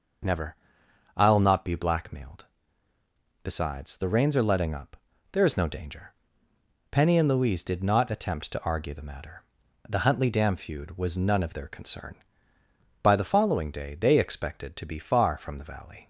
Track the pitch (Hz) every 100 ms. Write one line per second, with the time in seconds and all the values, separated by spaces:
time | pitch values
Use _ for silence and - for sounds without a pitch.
0 | _ _ 95 85 78 - _ _ _ _
1 | _ - 107 107 98 95 - 85 85 82
2 | - 71 67 - - _ _ _ _ _
3 | _ _ _ _ 98 - 80 69 67 -
4 | 92 110 143 135 107 95 82 73 - -
5 | _ _ _ 190 185 - 82 - 76 -
6 | - _ _ _ _ _ _ _ _ 139
7 | 160 170 151 131 127 90 - 90 95 110
8 | 127 110 - 78 - - - 80 78 73
9 | 73 69 80 - _ _ _ _ - 98
10 | 127 120 131 110 107 90 - 76 73 90
11 | 90 90 92 101 82 73 71 - - -
12 | - - _ _ _ _ _ _ _ _
13 | 104 101 95 196 214 120 76 73 71 76
14 | 110 147 95 - 73 - 71 - 80 78
15 | - 123 98 73 - 71 71 69 - -